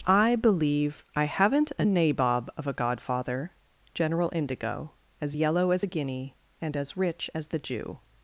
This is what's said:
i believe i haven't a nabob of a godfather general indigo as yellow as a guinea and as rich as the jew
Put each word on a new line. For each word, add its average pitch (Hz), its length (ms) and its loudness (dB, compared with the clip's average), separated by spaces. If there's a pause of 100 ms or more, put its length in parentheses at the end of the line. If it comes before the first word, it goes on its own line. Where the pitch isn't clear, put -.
i 214 300 4
believe 151 680 2 (120)
i 151 100 2
haven't 247 520 2
a - 60 2
nabob 143 720 2
of 135 80 -8
a 139 80 -2
godfather 127 800 -4 (400)
general 165 400 0
indigo 131 600 -4 (260)
as 147 180 -4
yellow 160 360 2
as 185 140 0
a 202 40 -2
guinea 135 500 -6 (260)
and 156 140 -4
as 143 220 -4
rich 180 360 -2
as 160 160 -8
the 160 100 -4
jew - 400 -6 (240)